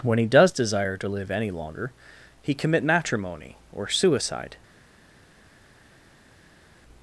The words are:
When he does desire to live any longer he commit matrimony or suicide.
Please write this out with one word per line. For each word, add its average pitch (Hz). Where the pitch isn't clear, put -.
When 117
he 117
does 143
desire 101
to 104
live 98
any 104
longer 82
he 147
commit 160
matrimony 101
or 101
suicide. -